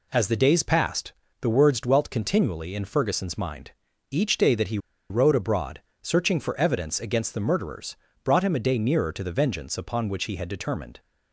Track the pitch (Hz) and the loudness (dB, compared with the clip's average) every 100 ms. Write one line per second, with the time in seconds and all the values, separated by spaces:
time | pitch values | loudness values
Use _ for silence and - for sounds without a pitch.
0 | _ 127 101 110 131 170 - 160 95 - | _ -2 0 4 4 4 2 2 2 -4
1 | - _ _ _ 120 117 147 127 120 135 | -10 _ _ _ 0 4 4 4 2 2
2 | - 120 104 208 147 80 82 101 98 147 | 2 -4 0 2 2 -2 -6 -6 -2 0
3 | 110 90 90 - 87 69 65 _ _ _ | 0 -2 -4 -4 -6 -6 -16 _ _ _
4 | _ 143 208 - 170 113 98 104 - _ | _ -4 -2 2 4 4 0 -2 -6 _
5 | _ 107 143 139 92 98 67 - _ _ | _ 2 4 4 0 -2 -2 -10 _ _
6 | - 175 175 170 - - 165 127 80 - | -2 0 2 -2 -2 0 0 0 -2 -6
7 | 110 117 110 113 107 175 85 60 - - | -2 -2 -2 -2 0 0 -2 -10 -14 -16
8 | _ _ - 151 196 147 117 127 110 156 | _ _ 2 2 2 0 0 0 2 2
9 | 82 - 90 87 143 87 69 - - 120 | 0 -4 -4 0 0 -2 -6 -8 -4 -4
10 | 110 98 - 87 87 95 - 110 60 - | -2 -4 -4 -6 -6 -6 -4 -6 -8 -16
11 | _ _ _ | _ _ _